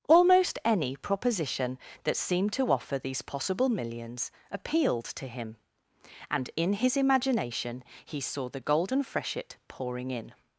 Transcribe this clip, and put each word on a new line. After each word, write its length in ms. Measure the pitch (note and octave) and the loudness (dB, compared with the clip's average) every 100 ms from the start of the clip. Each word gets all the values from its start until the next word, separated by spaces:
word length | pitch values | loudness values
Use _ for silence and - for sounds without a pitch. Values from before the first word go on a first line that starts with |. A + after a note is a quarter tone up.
| - | 8
Almost 520 | E4+ F4+ F#4 F4+ - | 8 10 6 6 0
any 300 | A3+ G3+ B2+ | 0 2 0
proposition 800 | C3+ - G3 B3 G3+ D3 - B2+ C3 - - | -4 -4 0 0 0 -4 -2 -4 -4 -12 -6
that 140 | - - | -4 -2
seemed 360 | - F3+ G3+ | 0 0 2
to 180 | - B3 | 0 2
offer 260 | C3 - C3+ | 2 0 -4
these 260 | C3+ C3 | -4 -8
possible 480 | - F#3 - F#3+ C4 | -6 -6 -2 0 2
millions 640 | G3+ A#2 A#2 A#2 A#2+ - - _ | 0 -2 -6 -8 -8 -10 -12 _
appealed 560 | - - E4 B3+ A#2+ - | -10 -2 2 2 0 -4
to 220 | - C3 | -10 -8
him, 280 | B2 A2 A2 _ _ _ _ - - - | -6 -8 -10 _ _ _ _ -20 -20 -4
and 200 | C#3+ B2 - | -4 -2 -2
in 180 | E3+ | 0
his 220 | G3+ B3+ C#4 | 2 0 2
imagination 880 | C4+ C4 B3+ A#3 B2 - A#2+ B2 - - - | 2 2 2 0 -2 -4 -6 -8 -12 -20 -8
he 140 | D3 | -6
saw 300 | - - B2+ | -6 -4 -6
the 100 | C3+ | -4
golden 440 | A#2+ D3+ F#3 C4+ | 0 2 2 -2
freshet 520 | C4 - - - - - _ | -2 -4 -4 -6 -8 -16 _
pouring 420 | - B2+ B2 B2+ | -8 -6 -4 -4
in. 240 | B2 A2+ - _ | -6 -8 -18 _